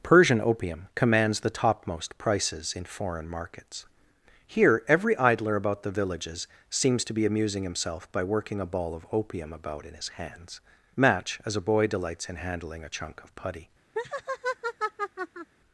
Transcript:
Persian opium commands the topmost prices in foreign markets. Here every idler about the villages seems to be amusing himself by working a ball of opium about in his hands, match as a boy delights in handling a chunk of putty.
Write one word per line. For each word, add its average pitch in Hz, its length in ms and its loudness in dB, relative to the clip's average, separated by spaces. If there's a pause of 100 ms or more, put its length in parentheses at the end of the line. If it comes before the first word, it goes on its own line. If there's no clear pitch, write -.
Persian 147 380 8
opium 92 540 -2
commands 110 460 4
the 113 80 0
topmost - 680 -2
prices 95 580 -2
in 90 100 -8
foreign 85 440 -8
markets. - 560 -12 (600)
Here 151 400 6
every 196 300 4
idler 113 380 4
about 101 280 0
the 104 80 -4
villages 87 560 -4 (220)
seems 123 360 2
to - 80 -6
be 107 120 2
amusing 104 380 0
himself 87 480 -6
by 95 120 -2
working 104 360 -2
a 95 60 -2
ball 87 300 -4
of 82 160 -12
opium 90 420 -4
about 76 320 -10
in 78 80 -16
his - 160 -10
hands, 82 520 -14 (340)
match 117 500 2
as 104 100 -4
a 104 60 -2
boy 107 260 4
delights 90 420 -4
in 90 80 -10
handling 85 460 -8
a 76 60 -14
chunk - 340 -12
of - 120 -20
putty. 87 340 -10 (2000)